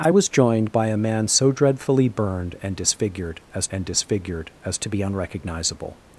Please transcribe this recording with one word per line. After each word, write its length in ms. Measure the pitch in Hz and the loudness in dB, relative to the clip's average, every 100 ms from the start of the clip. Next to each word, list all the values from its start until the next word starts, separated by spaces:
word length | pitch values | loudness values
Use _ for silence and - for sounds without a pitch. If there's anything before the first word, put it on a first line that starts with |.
I 60 | 196 | 6
was 220 | 196 - | 4 4
joined 420 | - 123 113 110 | 4 4 4 2
by 140 | 113 110 | 2 2
a 100 | 107 | 0
man 320 | 113 110 110 | 0 0 0
so 240 | - 135 | 2 2
dreadfully 560 | 131 143 135 - 135 127 | 4 2 2 0 2 2
burned 480 | 107 104 92 90 - | 2 -2 -2 -4 -6
and 120 | 98 | -8
disfigured 680 | 90 87 - 110 92 85 80 - | -4 -4 -2 -4 -4 -8 -10 -10
as 140 | 98 - | -8 -6
and 120 | 95 | -6
disfigured 680 | 87 85 - 104 92 85 80 - | -4 -4 -2 -4 -4 -8 -10 -10
as 140 | - - | -8 -6
to 100 | 104 | -4
be 140 | 101 | -4
unrecognizable. 960 | 98 98 90 98 92 82 82 78 50 - - | -2 -4 -6 -8 -8 -6 -6 -8 -12 -14 -20